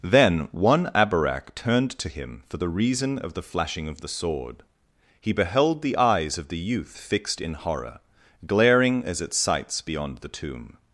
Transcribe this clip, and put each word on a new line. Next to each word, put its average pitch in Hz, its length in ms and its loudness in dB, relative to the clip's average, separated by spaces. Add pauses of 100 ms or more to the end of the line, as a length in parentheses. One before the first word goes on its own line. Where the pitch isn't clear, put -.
Then, 90 480 4
one 123 440 4
Abarak 82 580 2
turned 123 460 0
to 90 100 -6
him 62 400 -12
for - 80 -8
the 87 120 0
reason 123 500 0
of 82 160 -10
the 90 80 -6
flashing 80 440 -4
of 76 140 -10
the 80 60 -12
Sword, 65 560 -6 (560)
he 113 120 -4
beheld 131 520 2
the 135 120 -2
eyes 90 440 2
of 73 80 -12
the 85 100 -6
youth 92 400 -4
fixed - 460 -4
in 80 120 -6
horror, 62 460 -6 (460)
glaring 123 580 4
as 85 180 -4
at - 120 -6
sights - 480 -2
beyond 73 380 -6
the 71 100 -12
tomb. 62 480 -12 (160)